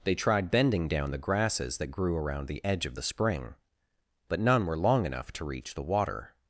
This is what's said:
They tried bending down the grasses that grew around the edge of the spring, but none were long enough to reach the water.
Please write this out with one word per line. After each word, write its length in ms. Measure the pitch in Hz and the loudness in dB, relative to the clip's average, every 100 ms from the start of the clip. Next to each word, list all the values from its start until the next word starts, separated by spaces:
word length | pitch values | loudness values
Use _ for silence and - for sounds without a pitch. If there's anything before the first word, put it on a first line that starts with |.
They 120 | 98 | 0
tried 360 | 90 - 104 90 | 2 2 2 4
bending 360 | 117 135 98 80 | 4 4 2 2
down 240 | 78 69 | 0 0
the 60 | 69 | -4
grasses 600 | 71 101 110 - 64 - | 0 2 2 0 -4 -4
that 100 | 71 | -6
grew 300 | 76 90 82 | 0 0 0
around 300 | 73 71 69 | -2 -4 -4
the 160 | 76 | -4
edge 240 | 98 95 73 | -2 -2 -4
of 80 | |
the 100 | 64 | -6
spring, 520 | - - 110 78 58 - _ _ _ _ _ _ _ | -8 0 0 0 -6 -14 _ _ _ _ _ _ _
but 120 | 85 | 0
none 260 | 113 127 90 | 4 4 2
were 120 | 80 | 2
long 280 | 98 131 82 | 4 4 0
enough 260 | 64 - | -4 -8
to 120 | - | -8
reach 300 | 76 65 - | -6 -6 -8
the 80 | - | -8
water. 540 | 71 101 98 52 - _ | -2 0 0 -4 -12 _